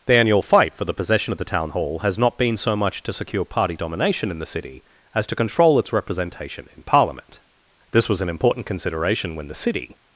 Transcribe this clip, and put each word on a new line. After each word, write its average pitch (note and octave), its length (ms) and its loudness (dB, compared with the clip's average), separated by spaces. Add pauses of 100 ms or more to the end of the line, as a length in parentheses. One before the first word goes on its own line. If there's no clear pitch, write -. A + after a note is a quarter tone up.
The B2 80 6
annual A2 260 6
fight C3+ 320 4
for - 120 -6
the D#2+ 100 -2
possession G#2+ 360 0
of F2+ 60 -2
the F#2 80 -4
Town D#2+ 260 -2
Hall D#2+ 280 -4
has F#2+ 180 0
not A#2 200 2
been A#2 200 0
so G#2+ 180 0
much G2+ 280 -2
to - 100 -6
secure G2+ 320 -4
party F2+ 300 -2
domination F2+ 560 -2
in E2 80 -6
the D#2+ 60 -6
city C2+ 380 -8 (300)
as G#2+ 140 0
to - 80 -4
control D3+ 420 4
its - 160 -2
representation F2 840 -6
in - 80 -20
Parliament. F2+ 580 0 (500)
This A2+ 180 4
was F#2+ 120 2
an F2+ 80 -2
important A#2 360 0
consideration E2+ 680 -2
when D2+ 120 -8
the D2 80 -10
city - 420 -2 (180)